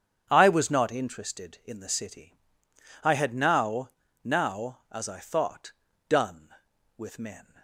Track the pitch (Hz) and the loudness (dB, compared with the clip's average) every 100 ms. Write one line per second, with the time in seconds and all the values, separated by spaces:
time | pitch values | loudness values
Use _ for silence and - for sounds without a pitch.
0 | _ _ _ 143 196 165 - 139 113 123 | _ _ _ 6 6 6 0 0 0 -4
1 | 131 - 101 - 87 - - 107 95 - | -8 -8 -12 -12 -14 -16 -16 -14 -6 -6
2 | 101 - 76 _ _ _ _ _ - - | -6 -14 -20 _ _ _ _ _ -20 -4
3 | 156 139 139 123 147 160 110 113 131 _ | 0 2 0 0 2 2 2 -4 -8 _
4 | _ _ 113 160 139 98 120 123 _ 110 | _ _ -2 0 0 -4 -10 -12 _ -10
5 | 110 92 - 165 104 - - _ _ _ | -10 -12 -4 -2 -2 -6 -20 _ _ _
6 | _ 147 107 82 78 - _ _ _ - | _ 2 2 -6 -20 -20 _ _ _ -14
7 | 107 - 110 98 - _ | -12 -10 -12 -12 -20 _